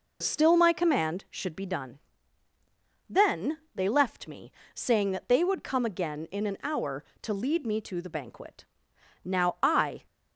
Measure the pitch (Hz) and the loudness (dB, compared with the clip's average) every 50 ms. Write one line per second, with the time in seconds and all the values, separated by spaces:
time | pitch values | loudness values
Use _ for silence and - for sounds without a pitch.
0 | _ _ _ _ - - - - 302 320 349 339 339 339 339 339 349 339 302 185 | _ _ _ _ -6 -6 0 4 6 6 8 8 6 4 4 4 2 2 4 2
1 | 160 156 160 196 - _ - - - 180 160 185 196 180 175 147 131 127 127 147 | 2 0 -2 -4 -8 _ -12 -6 -6 -6 -4 -4 -6 -4 -4 -6 -6 -8 -12 -18
2 | _ _ _ _ _ _ _ _ _ _ _ _ _ _ _ _ _ _ _ _ | _ _ _ _ _ _ _ _ _ _ _ _ _ _ _ _ _ _ _ _
3 | _ - 208 359 415 349 190 165 175 254 311 - _ _ _ - 185 190 240 285 | _ -2 2 2 4 4 2 -2 -2 -4 -4 -4 _ _ _ -2 -2 0 2 2
4 | 277 - - - - 160 143 101 98 131 _ - - - _ - - - 233 214 | 0 0 -2 -16 -14 -14 -14 -14 -14 -18 _ -20 -20 -20 _ -10 0 2 2 2
5 | 202 196 190 185 _ - 247 294 349 359 392 302 - - 269 254 247 226 175 196 | 2 0 -2 -4 _ 2 2 4 4 0 0 -4 -4 -4 -2 -2 -2 -2 -2 -2
6 | 180 156 151 147 160 - - 202 214 208 196 - - 285 311 254 165 143 135 139 | -4 -4 -4 -6 -8 -6 -4 -2 -2 -2 -4 -4 -4 -4 -2 -2 -2 -2 -4 -6
7 | _ _ _ _ - - 208 196 214 269 311 339 269 226 214 220 208 - 190 175 | _ _ _ _ -6 -4 -4 -2 -2 -2 -2 -2 0 -2 -2 -2 -4 -4 -8 -6
8 | 165 175 156 151 127 110 - - - - _ - - _ _ _ _ _ _ _ | -6 -6 -8 -8 -8 -8 -14 -14 -16 -16 _ -20 -20 _ _ _ _ _ _ _
9 | _ - _ _ _ 180 190 180 180 180 - _ - 294 330 277 156 147 131 123 | _ -20 _ _ _ -2 0 2 2 0 0 _ 0 2 2 2 0 0 -4 -12
10 | - _ _ _ _ _ _ | -16 _ _ _ _ _ _